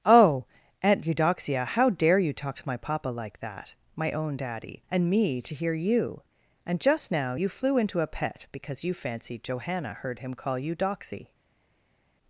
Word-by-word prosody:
"Oh, 205 - +9 0.4
Aunt 200 -2 +4
Eudoxia, 160 -5 +1
how 250 - +4
dare 170 0 +5
you 170 -7 +2
talk 140 -1 -6
to - - -11
my 130 - -1
papa 150 +2 -4
like 115 -4 -8
that, - - -10 0.2
my 160 - -1
own 155 -1 -3
daddy, 125 -4 -7
and 180 -1 +2
me 185 - +2
to - - 0
hear 165 +2 -2
you? 210 +9 0 0.4
And 175 -1 -2
just 295 -2 +5
now 135 -7 0
you 190 +9 -1
flew 265 +6 0
into 200 -7 +1
a 155 - +1
pet - - -5
because 140 +2 -7
you 180 - 0
fancied 115 - -7
Johanna 130 +9 -4
heard 125 -2 -7
him 130 -1 -7
call 130 +1 -4
you 160 +6 -4
'Doxy'. 195 +2 -4
160 Hz, 180 wpm, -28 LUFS, 130-185 Hz, 0.4 s, Oh